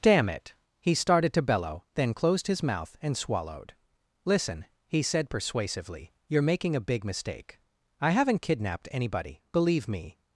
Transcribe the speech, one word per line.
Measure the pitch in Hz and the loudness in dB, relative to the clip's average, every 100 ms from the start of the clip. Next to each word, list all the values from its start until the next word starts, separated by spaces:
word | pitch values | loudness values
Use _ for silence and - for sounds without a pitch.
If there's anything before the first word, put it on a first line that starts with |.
"Damn | 220 196 104 | 8 6 4
it" | 80 - _ _ _ | -4 -12 _ _ _
he | - | 0
started | 160 - 175 165 | 0 4 4 4
to | 170 | 0
bellow, | 131 104 82 78 _ | 2 0 0 -8 _
then | - 123 | -2 0
closed | 110 165 185 - | 2 2 2 -2
his | 190 | -2
mouth | 151 95 80 - | -2 -2 -6 -8
and | 151 | -4
swallowed. | 131 - 101 80 76 - - _ _ _ _ | -4 -2 -4 -4 -12 -16 -20 _ _ _ _
"Listen," | 180 196 - 82 - _ _ | 0 0 0 -8 -12 _ _
he | 160 | -2
said | 135 165 147 | 0 -2 -2
persuasively, | 110 - 120 101 - 87 80 80 _ _ | -4 -2 -2 -2 -6 -8 -14 -14 _ _
"you're | 151 | 2
making | 147 175 180 | 2 2 0
a | 147 | -2
big | 101 120 | -2 -4
mistake. | 101 90 - 71 - - _ _ _ _ | -2 -6 -8 -10 -14 -20 _ _ _ _
I | 151 | 2
haven't | 196 277 214 | 2 2 0
kidnapped | - 143 104 87 - | 0 -2 0 -4 -6
anybody, | 131 120 92 85 - _ | -4 -2 -4 -6 -14 _
believe | 170 170 165 117 | 2 2 2 0
me!" | 98 80 _ _ | -6 -8 _ _